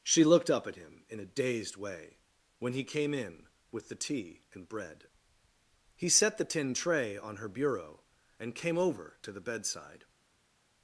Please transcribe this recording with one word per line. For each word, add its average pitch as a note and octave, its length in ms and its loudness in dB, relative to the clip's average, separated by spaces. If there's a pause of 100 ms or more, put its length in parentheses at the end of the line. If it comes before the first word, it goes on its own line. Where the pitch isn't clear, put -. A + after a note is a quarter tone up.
She - 200 6
looked D#3+ 260 8
up - 160 2
at F#2+ 100 -8
him D#2+ 340 -20
in A2+ 100 -10
a G2+ 60 -10
dazed A2+ 520 -2
way F2+ 420 -10 (400)
when B2 140 -2
he C3 100 -2
came D3 300 -2
in F#2 340 -8 (240)
with A2+ 180 -8
the - 60 -10
tea G#2 460 -6 (120)
and F2+ 160 -16
bread. F2+ 360 -10 (920)
He F3 140 -4
set G#3+ 280 6
the D#3 80 0
tin C3+ 280 -2
tray B2 440 0
on G#2 200 -10
her G#2+ 120 -8
bureau G2 520 -2 (380)
and A#2 160 -8
came E3 220 -2
over B2 440 0
to G#2+ 100 -12
the F#2+ 100 -12
bedside. F2+ 640 -8 (800)